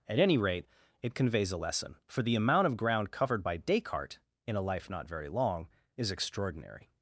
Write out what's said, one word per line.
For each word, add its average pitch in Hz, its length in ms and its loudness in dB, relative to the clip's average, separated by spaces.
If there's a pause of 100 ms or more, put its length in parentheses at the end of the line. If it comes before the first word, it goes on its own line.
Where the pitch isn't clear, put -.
At 110 120 2
any 180 180 8
rate 90 280 2 (360)
it 120 140 -4
conveys 110 360 2
a 92 60 -4
lesson; 82 500 -6
for - 160 -4
the 117 140 2
amount 143 300 4
of 131 100 0
ground 110 340 0
covered 123 340 0
by 87 140 -2
Descartes, 85 640 -2 (280)
in 107 100 -2
a 98 60 0
life 95 280 -4
not 87 180 -8
very 78 200 -6
long, 92 400 -2 (280)
is 113 140 -2
extraordinary. 80 760 -6 (140)